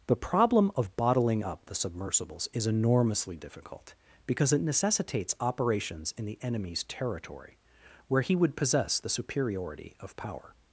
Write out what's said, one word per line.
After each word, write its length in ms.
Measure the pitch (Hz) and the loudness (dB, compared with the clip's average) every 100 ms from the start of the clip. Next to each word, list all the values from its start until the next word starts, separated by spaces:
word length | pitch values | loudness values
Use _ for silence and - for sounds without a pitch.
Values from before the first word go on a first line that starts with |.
| - | 2
The 80 | |
problem 560 | - - 180 226 226 202 | 0 2 4 6 6 4
of 200 | - 101 | 2 -2
bottling 480 | - 120 127 117 110 | 2 4 4 4 2
up 240 | 95 - - | -2 -6 -8
the 80 | |
submersibles 760 | 101 95 87 95 - - 78 - | -6 -6 -6 -2 0 -2 -10 -6
is 140 | 123 110 | -2 0
enormously 680 | 110 113 123 117 101 - | 2 4 6 4 0 -4
difficult, 580 | 82 73 - - - - - _ _ | -10 -12 -16 -16 -16 -16 -20 _ _
because 260 | - 127 139 | -4 0 2
it 100 | 143 | 2
necessitates 720 | 160 139 202 - - 120 90 - | 2 0 0 0 -2 -4 -4 -2
operations 760 | 120 123 120 104 - 80 80 - | -2 0 0 0 -2 -8 -10 -8
in 80 | |
the 140 | 107 110 | -8 -6
enemy's 420 | 123 117 90 82 | -4 -4 -4 -6
territory, 760 | - - 127 82 - 69 65 _ _ _ - - _ | -8 -6 -4 -4 -8 -14 -16 _ _ _ -20 -20 _
where 140 | 131 | 0
he 140 | 123 | 4
would 220 | 180 165 - | 4 2 2
possess 420 | 135 143 - - | 2 2 2 -4
the 120 | - | -2
superiority 840 | - - 143 127 95 87 76 78 _ | -6 -4 -2 -2 -2 -6 -8 -14 _
of 160 | 95 | -16
power. 400 | - 117 78 - _ _ | -10 -10 -10 -14 _ _